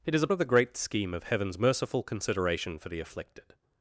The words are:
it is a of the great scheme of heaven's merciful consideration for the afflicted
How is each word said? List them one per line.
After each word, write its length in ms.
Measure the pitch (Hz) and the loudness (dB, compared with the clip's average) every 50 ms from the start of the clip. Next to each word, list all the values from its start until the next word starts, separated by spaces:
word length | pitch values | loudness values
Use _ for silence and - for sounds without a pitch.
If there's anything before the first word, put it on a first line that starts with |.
| _ | _
it 120 | - 151 | 0 2
is 80 | 156 151 | 2 2
a 40 | 147 | 2
of 60 | 196 | 2
the 80 | 175 170 | 0 2
great 320 | 123 123 123 127 - - | 6 6 4 4 4 -4
scheme 340 | - - - - 107 101 92 | -8 -8 -2 -2 -2 -2 -2
of 120 | 87 85 - | -4 -6 -2
heaven's 340 | - 117 101 101 95 87 | -2 -2 0 0 -2 0
merciful 460 | 87 110 131 131 - - - - 127 - | 2 2 2 2 2 -2 -2 -2 -4 -4
consideration 760 | - 113 101 - - 104 95 90 87 85 85 - 92 82 | -4 -6 -4 -2 -2 0 2 2 2 2 0 -2 -6 -8
for 100 | 76 - | -8 -8
the 120 | 92 85 82 | -8 -8 -8
afflicted 540 | 80 - - 87 - _ _ - - _ - _ _ _ _ _ | -8 -8 -8 -12 -12 _ _ -20 -20 _ -20 _ _ _ _ _